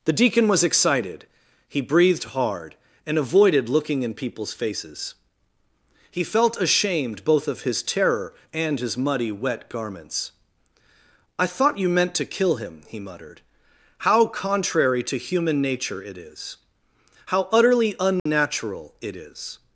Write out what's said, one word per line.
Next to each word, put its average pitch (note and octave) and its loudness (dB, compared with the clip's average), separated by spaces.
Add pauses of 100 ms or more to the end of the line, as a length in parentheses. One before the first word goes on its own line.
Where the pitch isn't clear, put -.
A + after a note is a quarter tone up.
The D#3+ 2
deacon A3+ 4
was F3+ 4
excited; C3 0 (420)
he D3 -2
breathed E3 2
hard, G2 -4 (320)
and D#3 0
avoided D3 4
looking D3 0
in A2+ -4
people's A2 -8
faces. G2 -8 (960)
He F3 -4
felt A3+ 2
ashamed D3+ 0
both D#3 2
of C3 -6
his A#2+ -2
terror C3 0 (180)
and D#3 -2
his A2+ -4
muddy, B2+ 0
wet A2+ -4
garments. G2 -8 (1040)
"I F#3 0
thought C4+ 0
you F#3+ 0
meant F3+ 2
to D3 -2
kill F3+ 0
him..." F2 -10
he A2 -10
muttered. F2+ -14 (580)
"How A3 4
contrary E3+ 0
to C3 -4
human E3 0
nature B2+ -4
it G2 -12
is! D#2 -16 (680)
How F#3+ 0
utterly A#3 6
unnatural D3+ 0
it G#2 -6
is!" D2+ -14 (160)